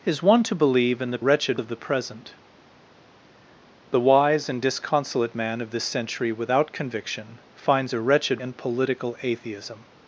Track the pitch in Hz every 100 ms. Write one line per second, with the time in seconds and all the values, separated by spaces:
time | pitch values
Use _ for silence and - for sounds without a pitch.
0 | - 147 180 233 226 175 143 127 120 120
1 | 123 123 131 143 - 123 113 123 - 135
2 | - 110 - - - - - - - -
3 | - - - - - - - - - 131
4 | 123 135 147 151 147 123 131 - - 147
5 | 135 131 117 117 113 117 113 117 - 131
6 | 113 - 117 110 117 131 151 - 139 113
7 | - - 107 117 - - - 135 127 120
8 | 117 147 - 131 127 120 131 120 131 127
9 | 120 117 127 117 117 101 - 110 - -